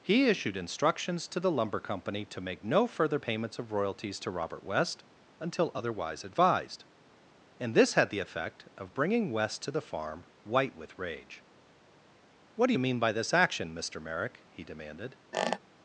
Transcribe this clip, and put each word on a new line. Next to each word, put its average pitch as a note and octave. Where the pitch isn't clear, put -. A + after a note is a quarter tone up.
He B3
issued A2+
instructions D#3
to -
the F3+
lumber A2
company G#2
to -
make F#2
no E3
further D3+
payments A2+
of A2+
royalties G2+
to G#2+
Robert E2
West A2+
until E3+
otherwise G2
advised, G2+
and A#2
this A#3
had B2
the G#2
effect -
of F#2+
bringing F#3
West G#2+
to -
the D3+
farm D#2+
white A#2+
with D#2
rage. D#2+
"What A#3+
do B3+
you C#3+
mean B2+
by A2+
this A2
action, E3
Mister E2
Merrick?" E2
he -
demanded. D#2